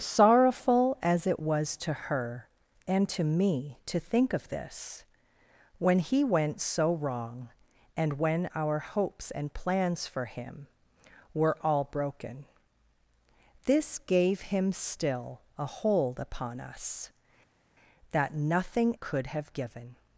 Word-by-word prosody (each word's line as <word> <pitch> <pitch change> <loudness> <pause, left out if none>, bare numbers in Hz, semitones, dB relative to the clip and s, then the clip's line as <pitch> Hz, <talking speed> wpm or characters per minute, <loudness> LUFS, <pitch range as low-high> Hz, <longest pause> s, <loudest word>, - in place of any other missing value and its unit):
Sorrowful 250 +3 +6
as 175 +1 +2
it 180 - +1
was 155 -1 0
to 155 - -3
her, 125 -4 -5 0.4
and 190 +2 +3
to 175 - -1
me, 155 -5 +1
to 175 - -1
think 235 +10 +2
of - - -3
this, - - -8 0.7
when 180 +1 +4
he 260 - +2
went 160 - +1
so 160 0 +2
wrong, 125 -6 -5 0.5
and 155 -3 -1
when 160 +3 0
our 150 -1 0
hopes 200 +4 -4
and 145 0 -6
plans 180 -2 -1
for 130 -1 -5
him 125 +6 -12 0.7
were 155 0 +3
all 150 -2 +2
broken, 140 -1 -6 1.2
this 290 +4 +3
gave 185 +1 +2
him 195 -1 0
still 130 -8 -2
a 145 - -5
hold 160 - 0
upon 125 -1 -8
us, 60 - -7 1.0
that - - 0
nothing 180 +10 +1
could 135 -4 -3
have 150 0 -7
given. 120 -2 -9
155 Hz, 125 wpm, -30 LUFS, 140-185 Hz, 1.2 s, Sorrowful